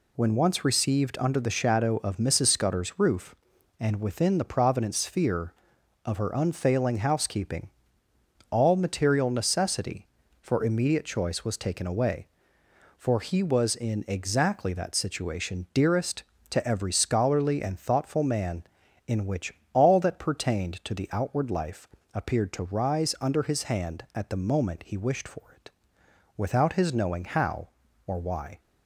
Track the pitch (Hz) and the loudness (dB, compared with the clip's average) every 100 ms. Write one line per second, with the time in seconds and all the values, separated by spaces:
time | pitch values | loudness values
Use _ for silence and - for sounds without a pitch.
0 | _ - 113 110 170 - 139 - - 139 | _ -2 0 4 2 2 0 2 2 0
1 | 135 - 131 135 120 - 123 113 113 110 | 0 0 0 0 -2 0 2 4 2 0
2 | 101 95 120 - 127 - 101 92 90 - | -2 0 2 4 4 4 2 0 -4 2
3 | 196 92 - - _ _ _ _ 110 104 | 2 2 -6 -20 _ _ _ _ -2 0
4 | 104 - 175 190 123 - 123 127 110 - | -4 0 2 2 0 2 4 4 0 -2
5 | - 190 151 87 85 _ _ _ _ _ | -2 0 0 0 -4 _ _ _ _ _
6 | - 107 104 131 165 160 135 131 127 113 | -6 -2 -2 0 -2 2 2 2 0 0
7 | 135 151 - 104 95 82 - _ _ _ | 0 0 0 -4 -4 -8 -10 _ _ _
8 | _ _ _ _ _ 110 143 185 170 - | _ _ _ _ _ 2 4 4 0 2
9 | 143 139 127 123 - - 185 - 117 - | 2 4 2 0 0 0 0 -2 -6 -10
10 | - _ _ _ - 120 113 113 131 156 | -16 _ _ _ -2 0 2 0 2 0
11 | - - 87 85 113 - 98 87 90 92 | -2 -2 -2 -2 -6 -4 -6 -4 -4 0
12 | 120 - - _ _ _ _ _ - _ | 0 -2 -10 _ _ _ _ _ -20 _
13 | - 117 - 185 185 123 117 - 117 107 | 0 0 2 0 2 2 2 0 -2 -4
14 | - 98 95 117 170 202 95 87 - - | -2 -4 0 2 2 0 -4 -4 -4 -4
15 | 98 - 90 80 - 90 90 131 151 175 | -4 -6 -6 -6 -6 -6 0 2 4 4
16 | - - - _ _ - 123 104 98 - | 0 -8 -12 _ _ -2 0 -2 0 0
17 | - 113 127 147 143 143 98 92 - 127 | 2 2 4 2 0 -2 -4 -6 0 0
18 | - 156 147 110 90 85 - _ _ _ | 0 -2 0 0 -2 -6 -10 _ _ _
19 | - 110 98 92 - - _ 127 156 190 | -2 -2 0 -4 -6 -12 _ 4 6 6
20 | 175 - - 147 - 107 90 85 - 92 | 2 -2 -4 -2 0 0 -2 -8 -8 -6
21 | 95 101 131 143 131 87 78 - - - | -4 -4 -2 -2 -2 -2 -4 -10 -20 -20
22 | _ 101 - 120 98 - 90 101 127 156 | _ -8 -2 0 0 -4 -4 -2 0 0
23 | 160 - 135 151 143 147 - 110 85 82 | -2 -2 0 0 0 -4 -2 -2 -2 -8
24 | - - - 95 95 151 107 82 - 101 | -10 -8 -4 -4 0 2 0 -4 -8 -4
25 | 113 131 - - _ - - _ _ _ | -4 -4 -8 -16 _ -20 -20 _ _ _
26 | _ _ _ - 95 123 160 - 180 120 | _ _ _ -6 0 2 2 2 0 0
27 | 95 87 92 160 95 76 80 _ _ _ | 0 -2 -4 -2 -2 -4 -12 _ _ _
28 | - 90 87 87 71 - _ _ | -8 -6 -4 -6 -8 -16 _ _